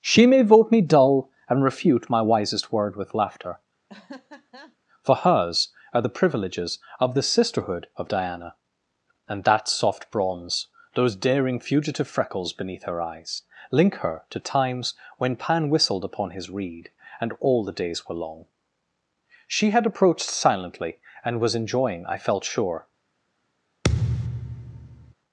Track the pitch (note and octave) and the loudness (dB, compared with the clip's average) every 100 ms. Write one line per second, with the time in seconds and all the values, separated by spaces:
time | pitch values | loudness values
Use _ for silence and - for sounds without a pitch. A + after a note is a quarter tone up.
0 | - - A#3+ C4+ G#3+ A3 A3 A3+ D#3 D#3 | 4 6 8 8 8 8 8 4 6 6
1 | C3 C#3 - _ _ B2+ C3+ - - C#3 | 6 4 0 _ _ 2 2 2 2 2
2 | - A#2 A2 A2+ G#2 G#2+ - A2 G#2 G2+ | 2 0 4 2 2 -6 -2 -2 -2 -6
3 | F#2+ A2 G2 - F2 E2+ _ _ _ G3+ | -6 -2 -2 -4 -12 -12 _ _ _ -20
4 | _ C4 _ D4 _ - D4 _ _ _ | _ -20 _ -20 _ -20 -20 _ _ _
5 | - B2 F3+ C#3+ E2+ E2+ - _ - B2+ | 0 2 2 2 0 -4 -4 _ -6 -4
6 | A#2 - F3+ C3 F#2+ F2+ F2 - - - | -4 0 0 0 -6 -6 -8 -10 -16 -4
7 | B2+ B2+ - - A3+ - G2 F2 - - | -2 0 0 0 0 -2 -6 -8 -10 -14
8 | F2+ G2 F2+ F2 E2+ - _ _ _ _ | -6 -4 -4 -8 -14 -18 _ _ _ _
9 | _ _ _ G2+ F#2+ G#2+ - - G#2+ - | _ _ _ -2 2 2 0 -2 -2 -2
10 | - A2 F#2 F2 F2 - - _ _ - | -8 -4 -4 -4 -8 -8 -10 _ _ -2
11 | B2 F#2+ C3 C#3 C3 A#2+ - C#3 D3 C3+ | -2 0 0 0 0 -4 -2 -2 -2 -6
12 | C#3 - - G2 F2 - F#2+ F2+ - E2+ | -4 -4 -4 -4 -8 -8 -12 -10 -8 -6
13 | E2 D#2+ E2+ - _ - - C3 F#3+ - | -8 -10 -14 -14 _ -20 -2 2 2 0
14 | F2 D#2 _ A#2 - C#3 C3 B2+ A#2 - | -8 -8 _ -12 -2 -2 0 -4 -8 -10
15 | - _ B2+ A#2+ - E3 D3 D#3 - G2 | -20 _ -4 -4 -2 -2 2 0 0 -2
16 | F#2 - F#2+ F#2 F2 F#2+ F#2 E2 - _ | -6 -8 -8 -8 -10 -8 -8 -10 -20 _
17 | - - A#2 - C#3 B2 G2 F2+ F2 E2 | -20 -10 -8 -4 0 0 -2 -6 -6 -6
18 | - E2+ D#2+ D#2+ E2 _ _ _ _ _ | -10 -8 -8 -12 -20 _ _ _ _ _
19 | _ _ _ _ _ - G#3+ A3+ G#3+ - | _ _ _ _ _ 0 2 2 0 2
20 | F#3+ E3 - - C#3+ G2 F2+ - E2+ - | 2 2 -6 0 0 0 -6 -8 -10 -10
21 | - - A#2+ A#2 A2+ A2+ A2 B2 B2+ F2 | -20 -10 -6 -2 0 -2 -2 -2 -2 -4
22 | F2 G2 - G2 - - G2 D#2+ - _ | -8 -6 -2 -4 -4 -4 -2 -4 -12 _
23 | _ _ _ _ _ _ _ _ - - | _ _ _ _ _ _ _ _ 0 0
24 | - - - - - - - - - - | -2 -2 -6 -8 -12 -14 -16 -20 -20 -20
25 | - _ _ | -20 _ _